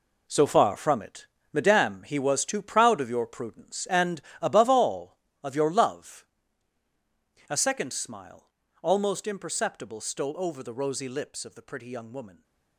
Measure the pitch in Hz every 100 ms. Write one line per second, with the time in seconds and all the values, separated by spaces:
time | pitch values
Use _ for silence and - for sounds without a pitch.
0 | _ _ _ - 143 165 113 - 156 127
1 | 92 - - _ _ 151 160 214 123 95
2 | 98 143 135 135 - 208 185 214 240 185
3 | 120 120 113 - 117 - - - - 180
4 | 175 165 - - 156 190 233 262 165 92
5 | 87 _ _ _ 139 135 156 190 165 87
6 | - - _ _ _ _ _ _ _ _
7 | _ _ _ _ _ 143 269 262 139 -
8 | - 104 90 92 _ _ _ _ 165 196
9 | 202 190 214 196 165 - - - 120 110
10 | - - 139 151 185 135 123 117 139 123
11 | 131 131 123 - 113 - - 139 120 123
12 | 113 131 107 85 _ _ _